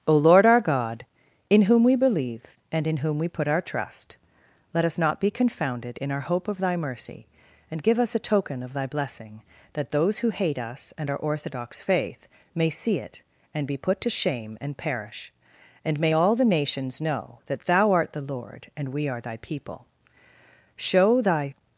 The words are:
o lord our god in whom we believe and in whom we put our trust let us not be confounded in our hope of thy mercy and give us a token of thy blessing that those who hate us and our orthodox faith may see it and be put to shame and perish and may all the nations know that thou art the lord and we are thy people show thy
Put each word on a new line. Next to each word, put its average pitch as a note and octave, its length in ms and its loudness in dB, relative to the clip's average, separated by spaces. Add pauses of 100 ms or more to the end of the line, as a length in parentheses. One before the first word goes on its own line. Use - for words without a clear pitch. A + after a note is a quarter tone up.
o D#3 100 6
lord F3 300 8
our A#3 140 6
god A#2+ 440 -2 (440)
in G#3 140 8
whom A3+ 200 6
we B3+ 120 6
believe D#3+ 460 0 (300)
and D#3 160 -2
in D#3+ 100 0
whom D3+ 220 -2
we E3 80 -2
put D#3 200 -4
our D3+ 140 0
trust - 560 -6 (560)
let E3 120 2
us E3 120 0
not D#3+ 220 0
be G3 100 0
confounded B2 720 -2
in C#3 120 -4
our C#3 100 -4
hope F3 260 -2
of G3+ 100 -6
thy F3+ 180 -2
mercy C#3 520 -8 (420)
and D#3+ 140 -6
give A3+ 160 2
us A#3 160 0
a A3 40 0
token D3+ 440 -2
of B2+ 100 -10
thy C3+ 140 -4
blessing A2+ 540 -8 (320)
that D3 180 -4
those E3+ 280 2
who A#3 120 0
hate E3+ 260 -2
us A#2+ 400 -8
and D3 120 -4
our C#3+ 80 -2
orthodox D3 640 -6
faith C#3 460 -2 (280)
may E3 140 2
see E3+ 300 0
it - 220 -10 (320)
and D3 140 -4
be C#3 100 -4
put F#3 240 -2
to A#3+ 80 0
shame A2+ 500 -2
and C#3+ 180 -6
perish A2+ 540 -8 (540)
and D#3 140 -2
may D#3+ 160 2
all F3 220 4
the B3 100 2
nations C#3+ 560 0
know C3+ 460 -4
that - 180 -6
thou G3 260 4
art F3 220 2
the D3+ 80 -6
lord B2+ 560 -10
and C3+ 120 -4
we C#3+ 200 -4
are A#2+ 120 -4
thy A2+ 160 -8
people - 500 -10 (880)
show G#3 440 4
thy D3+ 340 0 (240)